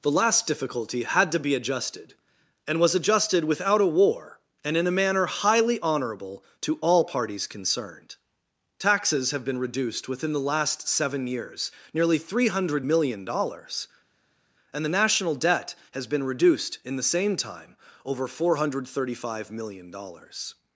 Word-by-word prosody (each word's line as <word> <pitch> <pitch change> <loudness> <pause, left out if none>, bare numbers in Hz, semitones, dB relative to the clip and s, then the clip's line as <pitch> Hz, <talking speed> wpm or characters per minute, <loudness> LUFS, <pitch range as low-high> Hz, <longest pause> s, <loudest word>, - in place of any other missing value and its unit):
The 145 - +2
last 230 +6 +4
difficulty 125 -6 -3
had 175 - +3
to 170 - +1
be 145 -2 -1
adjusted, 130 -1 -4 0.5
and 155 +2 0
was 170 +1 +5
adjusted 210 -1 +3
without 180 +7 +2
a 200 - +5
war 425 +6 +2 0.2
and 150 +2 -2
in 170 +2 +2
a 180 +1 0
manner 190 -1 +3
highly 225 +4 +3
honorable 115 - -3 0.2
to 310 +1 -2
all 175 - +5
parties 105 -9 -4
concerned. 95 -3 -4 0.6
Taxes 185 -10 +2
have 140 -3 -4
been 130 0 -3
reduced 125 -2 -4
within 130 +4 -4
the 140 -2 -2
last 155 +1 0
seven 140 -3 0
years 125 -2 -5 0.2
nearly 165 0 +3
three 220 +10 +1
hundred 175 -9 -2
million 140 -8 +1
dollars, - - -4 0.9
and 150 +2 -5
the 155 +3 -1
national 195 -6 +3
debt 170 +6 +1 0.2
has 135 -1 -7
been 145 -1 -2
reduced 130 +7 +2
in 130 +2 -6
the 130 - +1
same 195 +4 +1
time - - -7 0.3
over 130 -1 -4
four 165 +6 +1
hundred 140 -4 -2
thirty 125 -2 -5
five 110 -3 -7
million 100 -5 -10
dollars. 100 0 -11
150 Hz, 160 wpm, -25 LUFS, 125-180 Hz, 0.9 s, was